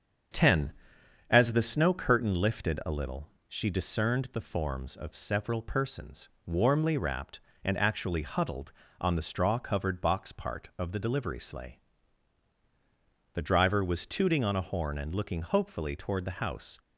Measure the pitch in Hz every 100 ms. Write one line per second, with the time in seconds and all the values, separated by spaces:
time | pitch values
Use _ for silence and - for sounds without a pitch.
0 | _ _ _ - 156 85 71 - - -
1 | - - _ 120 117 113 110 151 165 180
2 | - 120 113 90 104 - - 76 - 73
3 | 67 65 73 _ _ - 107 90 - -
4 | 110 123 127 113 - 87 76 65 65 -
5 | 80 - - 104 - 117 - 135 135 -
6 | - - - _ - 85 117 147 160 151
7 | 80 65 - - _ _ - 98 104 -
8 | 98 85 73 - 165 67 71 - - _
9 | 87 85 - - 92 117 - 101 95 90
10 | 82 95 - - - 57 - - 87 101
11 | 110 139 95 60 - 65 62 - _ _
12 | _ _ _ _ _ _ _ _ _ _
13 | _ _ _ - 80 90 92 104 92 87
14 | - - 190 160 107 101 90 90 76 73
15 | 73 92 104 85 82 101 98 - 76 71
16 | - 95 92 90 101 64 - - _